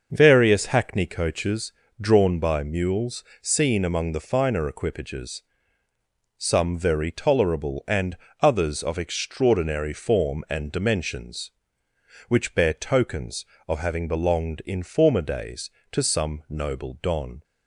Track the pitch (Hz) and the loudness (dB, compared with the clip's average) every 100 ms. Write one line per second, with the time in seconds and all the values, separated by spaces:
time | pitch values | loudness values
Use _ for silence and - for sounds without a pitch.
0 | _ - 151 131 117 101 - 127 - 104 | _ 6 8 10 8 4 4 0 0 -2
1 | 87 - 82 - 98 110 - _ _ - | -2 -2 -4 -2 -4 -4 -8 _ _ -8
2 | 101 107 95 87 80 76 73 85 90 95 | 4 6 6 2 0 0 -2 -2 0 -2
3 | 123 - - - - - 147 107 90 85 | -4 -8 -16 -14 -4 0 2 2 0 0
4 | 82 80 - 127 135 101 73 - 82 - | -2 -4 -2 0 0 -2 -4 -4 -8 -6
5 | 67 69 62 - _ _ _ _ _ _ | -12 -12 -12 -16 _ _ _ _ _ _
6 | _ _ _ _ - 98 85 85 87 78 | _ _ _ _ -2 0 0 0 0 0
7 | 80 - 151 135 92 80 73 69 - 101 | -2 -2 0 2 2 0 -4 -8 -4 -2
8 | 92 85 - _ 147 110 78 73 76 85 | -2 -8 -18 _ 2 4 -2 -2 -4 -4
9 | 85 - - - 131 98 80 76 76 76 | -6 -8 -10 2 4 4 0 -4 -4 -6
10 | - 107 73 76 - 78 76 90 104 104 | 0 0 0 -4 -6 -6 -4 -4 -2 -2
11 | 80 64 60 60 - _ _ _ _ _ | -4 -10 -12 -14 -14 _ _ _ _ _
12 | _ - - 120 - - 82 - - 131 | _ -20 0 0 0 0 0 0 -2 0
13 | 117 78 58 - - _ - 78 87 82 | 0 -6 -10 -12 -14 _ -8 -4 -4 -4
14 | 82 82 87 85 82 78 - 95 87 - | -4 -2 0 0 -2 -8 -6 -8 -4 4
15 | 156 113 76 65 57 62 - _ _ - | 4 4 -2 -8 -8 -12 -16 _ _ -4
16 | 139 - 78 76 _ 76 73 65 65 65 | -2 -2 -4 -6 _ -6 -6 -6 -10 -6
17 | 90 80 64 62 _ _ | -4 -4 -6 -14 _ _